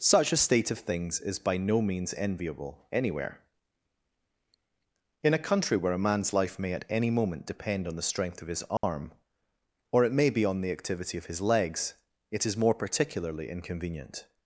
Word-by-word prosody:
Such 150 +1 +7
a - - +4
state 120 -6 +5
of 115 - -3
things 85 -1 -2
is 100 -1 -3
by 95 - 0
no 105 +4 +2
means 90 -5 -1
enviable 85 -8 -5
anywhere. - - -2 1.8
In 155 0 +5
a 160 - -3
country 200 -3 +3
where 90 -1 0
a 95 +3 -1
man's 105 -1 +2
life 95 -1 +1
may 95 -1 -3
at - - -6
any 115 +1 +1
moment 105 - 0
depend 100 -4 -4
on 85 -1 -6
the 85 - 0
strength 90 -3 -2
of 80 - -13
his 85 0 -3
arm, - - -3 0.8
or 125 0 +7
it 120 - +3
may 140 +1 +5
be 115 -3 +2
on 95 -2 +1
the 95 -1 -2
activity 90 -1 -4
of 85 - -16
his 85 0 -5
legs, 100 -5 +1 0.4
it 105 +1 0
is 110 - -1
more 115 0 +5
particularly 95 - -2
inconvenient. 85 -4 -8
95 Hz, 185 wpm, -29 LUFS, 85-110 Hz, 1.8 s, Such